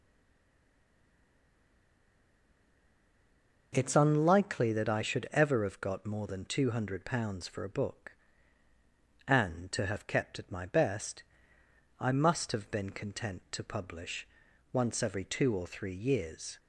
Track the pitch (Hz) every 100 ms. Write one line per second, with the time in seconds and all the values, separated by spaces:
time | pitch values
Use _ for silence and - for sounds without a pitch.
0 | _ _ _ _ _ _ _ _ _ _
1 | _ _ _ _ _ _ _ _ _ _
2 | _ _ _ _ _ _ _ _ _ _
3 | _ _ _ _ _ _ _ 131 131 156
4 | 151 151 160 196 196 - 117 110 107 107
5 | 110 131 - - 147 127 101 - 98 95
6 | 104 107 101 95 92 - 131 117 101 92
7 | - 123 110 92 - - 98 - 117 -
8 | - _ _ _ _ _ _ _ _ _
9 | _ _ - 135 95 82 92 - 98 104
10 | - 127 - - - 95 92 160 127 104
11 | - - - _ _ _ _ _ _ _
12 | 127 135 160 156 - 113 101 107 98 -
13 | 104 98 110 90 _ - 104 110 90 82
14 | 90 - - _ _ _ _ 131 120 -
15 | 113 98 92 - 135 98 87 - 98 92
16 | 120 127 80 82 - -